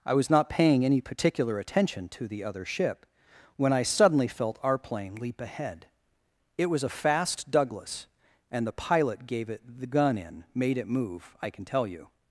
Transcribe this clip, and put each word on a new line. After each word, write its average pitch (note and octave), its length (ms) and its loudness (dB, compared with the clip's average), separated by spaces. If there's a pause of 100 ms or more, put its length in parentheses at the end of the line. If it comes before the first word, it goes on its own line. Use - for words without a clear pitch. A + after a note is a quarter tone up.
I B2+ 80 0
was C3+ 160 2
not D3+ 200 6
paying D3 360 4
any C3+ 160 4
particular A#2 580 0
attention G2+ 500 -2
to - 180 -10
the G#2 160 -8
other F#2+ 220 -8
ship - 400 -4 (500)
when C3+ 180 2
I B2+ 100 2
suddenly D3+ 440 6
felt - 360 -4
our C3+ 140 2
plane G2+ 380 -8
leap A#2+ 260 -8
ahead. G#2 460 -10 (720)
It F3+ 100 0
was D#3 160 0
a B2+ 60 -2
fast - 600 -2
Douglas C3 580 -2 (440)
and A#2 160 -2
the A2 40 -4
pilot C#3 540 0
gave A2+ 240 -6
it A2 160 -10
the B2 220 -12
gun C#3 300 2
in E2 260 -10 (100)
made B2+ 240 0
it A2 100 -6
move, G#2+ 540 -4
I A2 80 -6
can G2+ 160 -12
tell B2+ 220 -2
you. E2+ 220 -12 (220)